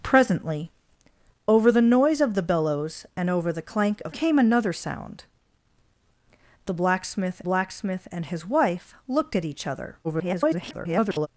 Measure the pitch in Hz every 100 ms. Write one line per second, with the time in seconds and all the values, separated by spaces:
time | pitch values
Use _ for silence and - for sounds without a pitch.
0 | - 262 254 175 - 151 165 _ _ _
1 | _ _ _ _ - 220 226 240 233 247
2 | 285 294 277 196 170 170 156 147 156 -
3 | - - 180 180 170 165 - 214 208 214
4 | - - 330 294 226 233 208 165 156 139
5 | - - - _ _ _ _ _ _ _
6 | _ _ _ _ _ _ - 170 180 185
7 | - - 185 - 175 185 190 - 196 185
8 | - 175 156 185 170 294 233 175 - -
9 | - 269 302 185 160 143 139 135 - -
10 | 165 156 180 180 302 175 - - 175 170
11 | 220 151 151